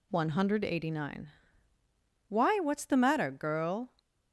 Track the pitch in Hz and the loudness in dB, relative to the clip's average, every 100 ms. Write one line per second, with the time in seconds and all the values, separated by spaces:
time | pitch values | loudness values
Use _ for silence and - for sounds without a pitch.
0 | _ 175 160 156 196 214 208 170 160 156 | _ -2 0 0 2 0 0 -2 -4 -4
1 | 143 - 151 - _ _ _ _ _ _ | -6 -8 -14 -18 _ _ _ _ _ _
2 | _ _ _ 202 294 427 294 294 - 269 | _ _ _ 0 2 2 0 -2 2 4
3 | 254 294 147 135 156 156 165 202 247 _ | 4 2 -2 -4 -4 -2 -2 -4 -8 _
4 | _ _ _ | _ _ _